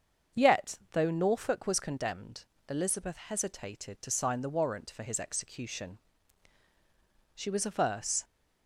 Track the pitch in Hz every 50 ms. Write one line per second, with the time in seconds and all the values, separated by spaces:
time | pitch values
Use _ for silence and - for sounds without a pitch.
0 | _ _ _ _ _ _ _ 233 262 269 170 - - - - - - _ - 165
1 | 160 165 165 165 180 196 226 - - - 233 - - 208 190 - - 156 143 131
2 | 131 110 92 90 107 110 117 - - _ _ _ _ - 139 147 180 190 - 202
3 | - 190 165 - - - 214 202 - 190 - - - 101 101 - - - 98 -
4 | - - - - - 127 123 123 131 139 147 165 160 135 107 98 - - - -
5 | 110 113 113 - - - - - - - - - 123 113 - - 104 90 92 -
6 | _ _ _ _ _ _ _ _ _ - _ _ _ _ _ _ _ _ _ _
7 | _ _ _ _ _ _ _ - - 202 190 202 - 214 - - 165 117 101 113
8 | - - - - - _ _ _ _ _ _ _ _